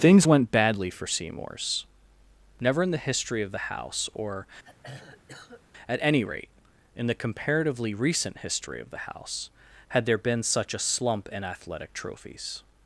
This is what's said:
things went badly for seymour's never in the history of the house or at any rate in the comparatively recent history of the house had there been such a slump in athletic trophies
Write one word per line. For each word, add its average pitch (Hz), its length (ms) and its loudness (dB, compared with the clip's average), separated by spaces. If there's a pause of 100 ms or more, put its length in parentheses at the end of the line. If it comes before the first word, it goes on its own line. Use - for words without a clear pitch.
things 170 260 10
went 143 280 6
badly 107 380 2
for - 180 -10
seymour's - 760 -6 (760)
never 139 240 2
in 180 80 0
the 147 120 -4
history 120 380 -2
of 98 80 -4
the 101 160 -8
house - 480 -8
or 101 320 -6 (1400)
at 127 120 -2
any 151 220 4
rate 71 240 -6 (480)
in 120 120 -4
the - 160 -2
comparatively 123 720 0
recent 113 440 0
history - 420 -8
of - 120 -14
the - 220 -10
house - 360 -12 (400)
had 120 160 2
there 113 120 4
been 120 240 0
such - 320 0
a 104 60 -6
slump 113 500 -2
in 101 140 -8
athletic 87 480 -10
trophies - 720 -12 (240)